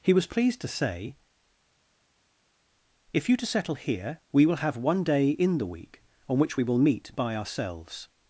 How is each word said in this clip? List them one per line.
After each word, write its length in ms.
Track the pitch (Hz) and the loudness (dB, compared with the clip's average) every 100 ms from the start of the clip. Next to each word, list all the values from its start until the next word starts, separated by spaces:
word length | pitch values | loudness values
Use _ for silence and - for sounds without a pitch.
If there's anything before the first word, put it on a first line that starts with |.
He 120 | - | 4
was 120 | 185 | 4
pleased 340 | - - 247 - | 2 0 0 0
to 60 | - | -8
say, 480 | - 127 87 113 139 _ _ _ _ _ _ _ _ _ _ _ _ _ _ _ _ _ _ _ | -4 -4 -4 -10 -14 _ _ _ _ _ _ _ _ _ _ _ _ _ _ _ _ _ _ _
'If 160 | 160 - | -2 0
you 80 | 247 | 0
to 80 | 240 | 0
settle 280 | 220 170 | -4 -4
here, 460 | 147 - 98 101 160 _ | -6 -4 -4 -6 -10 _
we 140 | 139 156 | 6 6
will 160 | 160 | 4
have 140 | 156 117 | -2 -2
one 260 | 127 185 | 0 0
day 280 | 170 143 139 | 2 2 2
in 280 | 151 180 165 | 2 0 0
the 80 | 95 | -2
week 360 | 85 - - _ _ - | -6 -14 -20 _ _ -2
on 100 | 131 | 0
which 220 | 156 - | 2 0
we 60 | |
will 140 | 120 123 | 0 2
meet 320 | 147 117 - - | 2 0 -6 -6
by 180 | 120 | -4
ourselves. 760 | 110 104 - 101 85 85 - - _ | -4 -6 -6 -6 -8 -14 -16 -18 _